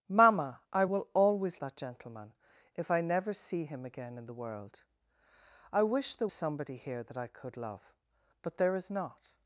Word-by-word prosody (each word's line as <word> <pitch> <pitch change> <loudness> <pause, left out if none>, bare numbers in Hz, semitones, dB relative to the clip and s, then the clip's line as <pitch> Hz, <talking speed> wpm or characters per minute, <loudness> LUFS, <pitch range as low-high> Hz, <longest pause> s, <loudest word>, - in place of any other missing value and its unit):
Mamma, 195 - +7
I 190 0 +6
will 195 +1 0
always 195 -2 +4
that 135 0 -8
gentleman, 120 -5 -11 0.4
if 170 +1 -6
I 170 -1 +5
never 180 +5 0
see 175 -3 -1
him 140 -4 -10
again 120 -1 -11
in 115 - -14
the 120 - -12
world. 110 -4 -10 0.9
I 205 +2 +5
wish 260 +6 +2
there 225 -3 -1
somebody 150 -5 -3
here 125 -2 -7
that 135 0 -14
I 120 -1 -5
could 125 +1 -13
love, 110 -5 -10 0.5
but 170 -1 -7
there 185 0 +4
is 185 0 -5
not. 195 -3 -7
155 Hz, 180 wpm, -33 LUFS, 125-190 Hz, 0.9 s, Mamma